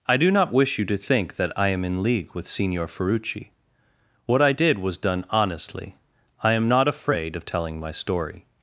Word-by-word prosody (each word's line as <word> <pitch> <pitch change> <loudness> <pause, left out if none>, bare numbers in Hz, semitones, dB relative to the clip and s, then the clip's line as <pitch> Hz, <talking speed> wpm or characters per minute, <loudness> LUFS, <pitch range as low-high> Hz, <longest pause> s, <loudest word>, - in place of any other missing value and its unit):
I 125 0 +5
do 175 +7 +5
not 195 -3 +4
wish 135 +2 +3
you 105 - -1
to 100 +1 -1
think 100 - 0
that - - -2
I 100 0 +3
am 95 -1 -1
in 90 +1 -2
league 110 - -1
with - - -7
Signor 90 -4 -2
Ferruci. 110 +7 -3 0.7
What 125 +4 +3
I 145 -1 +7
did 150 -3 +3
was 95 -2 -3
done 90 -2 -2
honestly. 100 -7 -2 0.5
I 110 0 +5
am 115 0 +2
not 130 +3 +5
afraid 80 - -1
of 85 - -9
telling 80 -2 -4
my 80 0 -7
story." 85 -2 -4
100 Hz, 200 wpm, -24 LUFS, 90-125 Hz, 0.7 s, I